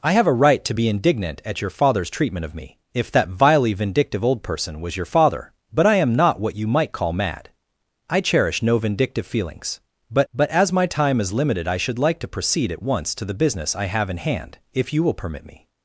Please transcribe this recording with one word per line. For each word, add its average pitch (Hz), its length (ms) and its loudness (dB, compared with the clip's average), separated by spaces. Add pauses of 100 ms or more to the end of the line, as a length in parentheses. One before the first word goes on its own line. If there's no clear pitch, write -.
"'I 156 100 2
have 214 140 4
a 147 60 4
right 135 320 4
to - 80 -4
be 113 160 2
indignant 101 560 0
at 107 160 -6
your 98 100 -4
father's 107 400 2
treatment 90 360 -2
of 76 100 -10
me, - 240 -14 (140)
if 120 180 -2
that 117 160 4
vilely 123 460 4
vindictive 101 500 -2
old 123 180 0
person 78 380 -6
was 85 160 -8
your 87 100 -4
father, 131 460 2 (220)
but 165 120 4
I 214 100 6
am 131 200 2
not 156 240 2
what 101 160 -4
you 107 120 -4
might 143 260 0
call 85 180 -2
mad. 90 380 -4 (600)
I 185 120 0
cherish 104 400 0
no 117 160 2
vindictive 107 480 -2
feelings. - 560 -6 (280)
But 135 240 0
but 143 180 0
as 175 220 2
my 180 120 2
time 143 360 0
is 95 120 -2
limited 110 340 -2
I 92 120 -2
should 117 180 -4
like 151 220 0
to - 100 -8
proceed 104 420 -2
at 85 120 -6
once 107 320 -4
to 110 100 -8
the 98 100 -6
business 101 400 -2
I 98 120 -4
have 98 240 -2
in 90 80 -4
hand, 113 400 -6 (160)
if 127 180 -2
you 151 100 0
will 156 120 0
permit 80 320 -8
me.' - 200 -20 (180)